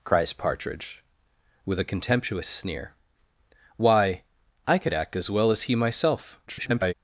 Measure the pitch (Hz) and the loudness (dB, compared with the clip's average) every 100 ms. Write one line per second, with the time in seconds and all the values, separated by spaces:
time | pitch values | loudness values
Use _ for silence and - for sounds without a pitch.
0 | - 87 82 - 85 - - - - - | 2 2 2 -2 -4 -4 -8 -10 -14 -16
1 | _ _ _ _ _ _ - 90 90 98 | _ _ _ _ _ _ -6 -4 -2 -4
2 | - 123 - 95 - - 95 73 - _ | 0 0 0 -6 -4 -4 -4 -8 -12 _
3 | _ _ _ _ _ _ _ - 113 110 | _ _ _ _ _ _ _ 2 4 6
4 | 98 90 _ _ _ _ - 180 - 78 | 4 -2 _ _ _ _ 0 0 2 -2
5 | 82 95 92 104 110 107 - 117 117 - | -2 -4 0 2 2 2 0 0 0 2
6 | 160 143 - - - - - 120 92 - | 0 0 -6 -20 -16 -12 -2 0 0 -2